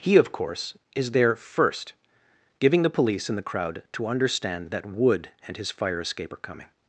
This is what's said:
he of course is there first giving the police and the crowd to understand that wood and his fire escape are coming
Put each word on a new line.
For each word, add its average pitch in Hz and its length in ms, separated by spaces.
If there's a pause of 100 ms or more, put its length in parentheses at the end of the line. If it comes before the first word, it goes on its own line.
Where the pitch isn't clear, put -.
he 196 140
of 156 160
course - 440 (200)
is 127 160
there 117 240
first - 580 (640)
giving 147 220
the 165 80
police 110 400
and 110 80
the 98 60
crowd 85 480
to 113 160
understand 101 640
that 98 120
wood 104 460 (160)
and - 120
his 107 120
fire 90 320
escape 85 320
are - 60
coming - 300 (200)